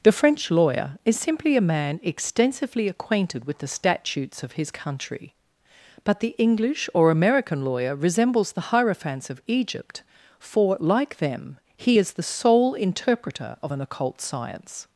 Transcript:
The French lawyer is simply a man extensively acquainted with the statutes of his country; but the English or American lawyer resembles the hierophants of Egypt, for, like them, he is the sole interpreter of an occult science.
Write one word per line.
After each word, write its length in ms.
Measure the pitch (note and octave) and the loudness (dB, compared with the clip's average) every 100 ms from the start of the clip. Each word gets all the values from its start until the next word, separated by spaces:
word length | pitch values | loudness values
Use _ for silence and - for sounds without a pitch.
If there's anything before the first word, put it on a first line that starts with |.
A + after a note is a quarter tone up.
The 80 | G#3+ | 6
French 380 | F#3+ D4+ D4+ - | 6 2 2 0
lawyer 480 | E3 D#3+ B2+ C#3 C#3 | 2 2 0 -6 -2
is 140 | - A3+ | -2 0
simply 360 | - D#4+ D#4+ | -2 -2 2
a 60 | C4+ | 2
man 380 | F3+ D#3 C#3+ D#3 | 2 0 -2 -4
extensively 880 | F#3 - - - B3 C4 C#4 A#3+ G#3 | -6 -6 -4 2 2 0 -6 -2 -4
acquainted 580 | F3+ - G#3 F#3 C3 | -6 -2 0 0 -4
with 140 | C3 C#3+ | -8 -8
the 80 | C3+ | -8
statutes 760 | - F#3 - - - C3+ - | -2 -2 -2 -4 -6 -8 -10
of 120 | C3 | -10
his 180 | - D3+ | -6 -6
country; 640 | - D3+ C3+ - - - _ _ _ _ - - - | -6 -8 -8 -8 -12 -14 _ _ _ _ -20 -20 -6
but 180 | - G3+ | -2 0
the 120 | A3+ - | -2 2
English 500 | A3+ A3 A3+ D4+ - | 2 4 0 -2 -2
or 160 | F3+ E3 | 4 6
American 520 | D#3+ F#3+ C4+ - D3 | 6 4 2 0 -4
lawyer 320 | C3+ B2 B2+ | -2 -2 -4
resembles 580 | C#3+ E3+ E3+ A#3+ A#3+ G3+ | 0 0 2 2 2 0
the 180 | - - | -6 0
hierophants 580 | A#3+ A#3+ F3 D#3 C3+ - | 2 2 0 -4 -8 -8
of 140 | C3 | -12
Egypt, 560 | - B3 A#3 - - - _ _ _ _ | -4 -2 -2 -8 -12 -20 _ _ _ _
for, 360 | - A3 G3 G3 | -2 2 2 2
like 380 | E3 A3 C#4+ - | 2 2 0 -4
them, 420 | D3 B2+ C3 C3+ _ _ | -4 -4 -12 -18 _ _
he 220 | - A3+ | 2 4
is 160 | F3+ | 2
the 100 | - | -4
sole 520 | - - A#3+ A#3 B3+ | -8 0 4 6 4
interpreter 840 | - F#3+ - - A#3 - - A#2 A#2 | 0 -2 0 -2 -2 -4 -10 -12 -10
of 120 | D3 | -6
an 100 | C#3 | -6
occult 400 | C3+ - C3 - | -8 -4 -4 -4
science. 640 | - C3+ A#2+ F2 - - - | -8 -8 -8 -10 -14 -18 -18